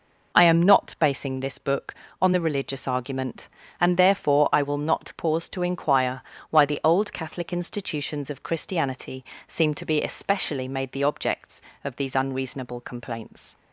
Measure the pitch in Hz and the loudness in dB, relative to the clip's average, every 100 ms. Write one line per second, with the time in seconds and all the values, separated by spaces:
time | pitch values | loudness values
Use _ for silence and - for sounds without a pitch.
0 | _ _ _ - 175 165 180 202 - - | _ _ _ 4 6 6 6 4 2 0
1 | 147 135 135 131 135 - - 139 - - | 0 0 -4 -4 -6 -6 -2 -2 -4 -18
2 | - _ 180 180 165 139 135 135 - 127 | -20 _ 2 2 0 -2 -4 -6 -2 -2
3 | 127 131 131 - - _ - _ 180 180 | -2 -4 -4 -8 -18 _ -20 _ 2 4
4 | 185 196 - 143 151 151 143 147 151 - | 4 4 2 4 4 2 0 -2 0 -2
5 | - - 165 160 - 185 180 180 - 135 | -4 -4 -2 -2 -4 -4 -2 -2 2 2
6 | 127 131 - - - 156 143 151 160 175 | 2 -4 -12 -20 2 4 4 4 2 2
7 | 214 - 160 - 170 175 175 - - 151 | 0 -6 -8 -6 -4 -4 -2 -4 -4 -4
8 | - 147 139 139 - 165 - 180 139 131 | -4 -4 -4 -6 -4 -4 -2 0 -2 -4
9 | - 131 - - - - 156 147 151 156 | -8 -10 -12 -20 -10 0 2 2 0 0
10 | - - - 196 - 139 131 135 135 139 | 0 -4 -2 -2 -2 -4 -4 -4 -4 0
11 | 139 147 120 - - - - - 143 - | 0 0 -4 -4 -8 -16 -16 -8 -8 -4
12 | 135 131 135 131 131 139 123 120 - 120 | -2 0 0 -2 -4 -6 -8 -8 -8 -10
13 | 127 117 - - - - _ | -6 -8 -8 -10 -12 -12 _